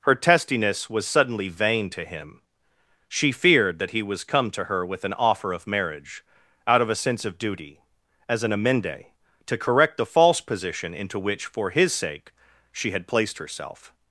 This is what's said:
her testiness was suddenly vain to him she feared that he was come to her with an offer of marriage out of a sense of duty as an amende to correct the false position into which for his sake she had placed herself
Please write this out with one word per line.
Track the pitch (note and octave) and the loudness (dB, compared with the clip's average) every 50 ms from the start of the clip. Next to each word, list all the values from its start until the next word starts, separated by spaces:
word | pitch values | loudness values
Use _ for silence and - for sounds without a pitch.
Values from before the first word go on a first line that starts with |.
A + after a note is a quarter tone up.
her | - C#3+ C3 | 4 4 2
testiness | - - E3+ F3 D#3+ - - C#3 A#2 G#2+ G2+ G2 - - - | 4 6 6 6 6 4 -2 -2 0 0 0 0 -2 -6 -4
was | A2 A2 G#2 | -4 -4 -4
suddenly | - - D#3 C3+ B2 A#2 G#2 G2 | 2 2 2 2 4 0 -6 -6
vain | F#2+ E2+ F2 G#2+ G#2+ A2+ A2+ G#2 F2+ | -6 -2 0 0 2 2 0 -2 -4
to | - F2+ E2 | -8 -10 -10
him | - F2 D2+ D2+ D2+ - _ _ _ _ _ _ _ _ _ _ _ _ _ _ | -10 -12 -12 -14 -16 -20 _ _ _ _ _ _ _ _ _ _ _ _ _ _
she | _ - - D3+ C#3+ | _ -4 0 0 0
feared | B2 - - F3+ E3+ C3 G#2 F#2 E2+ D#2+ | 0 4 6 6 6 6 4 2 0 -4
that | G2 F#2 | -6 -4
he | - A2 | -4 -6
was | G#2 G2+ G2+ F#2 - | -4 -4 -6 -6 -4
come | - - C#3+ B2 G#2+ | 0 0 0 0 0
to | - - F2+ | -4 -6 -6
her | - G2+ F2+ F2+ | -4 -4 -4 -4
with | F2+ F#2+ F#2 - | -6 -8 -6 -6
an | G2 F#2+ | -8 -4
offer | - A#2+ A2+ A#2 - - G2 F2+ | 0 2 2 2 0 -4 -8 -8
of | - - | -8 -6
marriage | G2+ G2+ G2+ F#2 E2 D2+ D2 C#2+ - - - _ _ _ _ _ _ _ _ _ | -4 -4 -2 -2 -4 -8 -12 -14 -16 -18 -18 _ _ _ _ _ _ _ _ _
out | - A#2+ B2 | 2 4 4
of | A#2+ A2 | 4 2
a | A2 | -2
sense | - - C3+ A#2+ G#2 - | -2 -2 -4 -4 -2 -6
of | G#2+ E2+ | -10 -8
duty | _ - G#2+ G2 E2 D#2 D2 D2 _ _ _ _ _ _ _ _ _ _ | _ -6 -6 -6 -8 -10 -18 -20 _ _ _ _ _ _ _ _ _ _
as | - A#2+ A2 A#2 | -4 -2 -2 0
an | A2 | 0
amende | G#2 G2+ G#2+ B2 C3 A#2+ F#2 E2+ C#2 - - _ _ _ _ _ _ _ _ | 0 0 2 2 2 0 -2 -4 -10 -10 -16 _ _ _ _ _ _ _ _
to | - B2+ | -6 -6
correct | - - - A#2+ C3+ D#3 D#3 - | -4 -2 2 4 4 4 4 2
the | - A#2 | -4 -6
false | - - E3 E3 F3 D#3+ - | 2 4 6 6 6 6 2
position | - - A#2 F#2 F#2 F2+ E2+ - - E2+ E2+ | -4 -6 -6 -4 -4 -6 -6 -6 -8 -8 -8
into | - G2+ F#2 - G2+ | -8 -10 -6 -6 -4
which | F#2+ G2+ G2+ - - | -4 -4 -4 -6 -8
for | - _ A#2 G#2 F#2 | -10 _ -6 -6 -2
his | - D3+ F#3 E3+ - | 2 2 2 2 2
sake | - - D#2+ D2 D2+ _ - _ _ _ _ _ _ _ _ | -4 -4 -6 -8 -10 _ -20 _ _ _ _ _ _ _ _
she | _ - - A2+ | _ -6 -6 -4
had | F#2 F#2+ F2 | -4 -6 -6
placed | - - A2+ A2 G#2 - | 0 0 0 0 0 -6
herself | - D#2+ - - - D2 - - - - - _ _ _ _ | -12 -14 -12 -12 -12 -12 -12 -14 -16 -20 -20 _ _ _ _